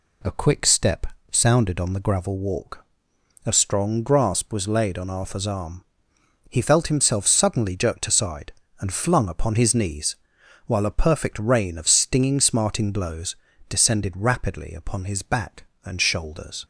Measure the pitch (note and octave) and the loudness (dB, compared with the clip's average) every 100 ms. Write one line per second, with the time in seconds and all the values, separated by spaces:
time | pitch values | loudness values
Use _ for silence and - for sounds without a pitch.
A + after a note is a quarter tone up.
0 | _ _ F#2+ - D3 - - - A2 - | _ _ -8 0 0 2 2 2 2 0
1 | - - _ - A#2 A#2+ G2+ F2 F2 F#2+ | -6 -8 _ 2 4 4 2 -2 -4 -2
2 | G#2 F#2+ F2+ F#2+ G2 F2 - - _ _ | -2 -2 -2 -4 -2 -4 -6 -20 _ _
3 | _ _ _ - - - - G2+ G#2 A2 | _ _ _ -8 0 0 2 0 0 -2
4 | A2+ C#3+ A2+ F2+ - G#2+ G2 A2 G#2+ F2 | 2 4 4 -2 -4 -6 0 0 0 -2
5 | F#2 F#2 F#2+ G2+ G2+ G2 E2 F2+ _ _ | -6 -6 -6 -4 -4 -4 -8 -12 _ _
6 | _ _ _ _ _ B2+ - D#3 - D3 | _ _ _ _ _ -2 4 4 4 2
7 | - G#2+ - - G3 C3 G2+ F#2 A2+ - | 2 2 2 4 2 2 -2 0 -2 -2
8 | - - G2 D2 - - _ _ G2+ - | -2 0 0 -8 -14 -20 _ _ -6 -4
9 | - E3+ G2+ E2 A2+ A2 A#2 A#2+ F#2 D2 | 2 2 2 0 2 4 2 2 0 -4
10 | - - _ _ - - - A2 G#2 - | -8 -8 _ _ -20 -20 -2 0 0 4
11 | E3 D3+ - - G#2+ B2 F#2+ E2 E2+ - | 4 4 0 -2 2 2 0 -4 0 2
12 | - C3 C3 C#3 - B2 G#2+ - G#2 G2+ | 2 0 2 2 2 2 0 0 -2 -2
13 | F2 D#2+ F#2 - _ _ - - - G#2+ | -6 -6 -10 -12 _ _ -6 0 2 2
14 | G2 F2+ A2 B2 - - D2+ D#2+ - G2+ | -2 -2 0 0 -4 -6 -12 -10 -6 -6
15 | F2+ G2 - A#2+ F#2 - - _ F#2+ F#2 | -4 -6 -4 -4 -4 -14 -20 _ -12 -2
16 | - F2+ D#2 D#2+ - - | -2 -2 -6 -12 -12 -12